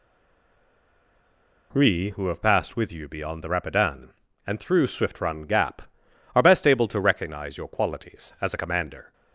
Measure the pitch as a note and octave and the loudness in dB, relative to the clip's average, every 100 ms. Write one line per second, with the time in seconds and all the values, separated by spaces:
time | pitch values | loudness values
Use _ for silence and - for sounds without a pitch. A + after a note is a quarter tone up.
0 | _ _ _ _ _ _ _ _ _ _ | _ _ _ _ _ _ _ _ _ _
1 | _ _ _ _ _ _ _ C3+ C#3 F2 | _ _ _ _ _ _ _ 2 4 2
2 | G2 G2+ F#2 E2 G#2+ G2 D#2+ - A2 E2 | -4 -4 -4 0 2 2 0 -6 -4 -6
3 | D2 D#2 D2+ D#2+ D#2+ F2 - G2 F#2+ C2+ | -10 -10 -8 -8 -4 -4 0 0 0 -2
4 | B1+ _ _ _ - G#2 - F3+ C3 - | -20 _ _ _ -8 -8 0 2 2 0
5 | G#2+ - E2+ D#2 D#2 G#2 D#2 - - _ | -4 -2 -6 -4 0 0 0 -4 -20 _
6 | _ _ _ B2+ C#3 F#3 D3 B2+ A2+ G#2 | _ _ _ 4 6 6 6 4 2 2
7 | G2 - E2+ D2 D2 C#2 D2+ - G2 D2+ | 2 2 -4 -8 -10 -10 -10 -2 -2 -4
8 | - - - _ F#2+ - E2+ F2 D#2 D#2+ | -12 -18 -20 _ -4 -2 -2 -2 -4 -10
9 | - _ _ | -20 _ _